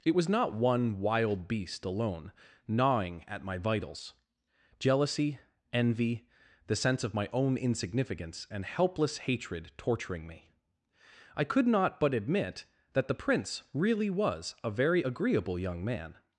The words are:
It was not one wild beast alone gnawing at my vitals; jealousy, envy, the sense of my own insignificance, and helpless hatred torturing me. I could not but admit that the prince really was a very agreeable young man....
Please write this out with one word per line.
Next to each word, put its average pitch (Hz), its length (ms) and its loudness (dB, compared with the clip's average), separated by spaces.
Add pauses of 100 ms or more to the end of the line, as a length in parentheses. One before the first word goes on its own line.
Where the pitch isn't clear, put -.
It 165 120 2
was 170 160 2
not 220 240 0
one 117 460 2
wild 104 480 2
beast 107 380 -6
alone 95 460 -2 (360)
gnawing 110 600 2
at 98 160 -10
my 95 140 -4
vitals; 90 560 -2 (680)
jealousy, 143 600 2 (340)
envy, 120 560 2 (380)
the 110 80 2
sense 127 280 0
of 110 120 -4
my 104 180 0
own 131 240 2
insignificance, 98 920 -2
and 101 140 -6
helpless 175 560 0
hatred 90 580 -4
torturing 90 500 -4
me. 82 240 -18 (840)
I 151 80 0
could 240 240 2
not 196 320 2
but 139 140 4
admit 120 520 -2 (280)
that 131 140 2
the - 80 -2
prince - 600 -2
really 208 380 2
was 175 520 -2
a 117 80 -2
very 151 320 2
agreeable 123 580 0
young 90 260 -4
man.... 80 320 -6 (220)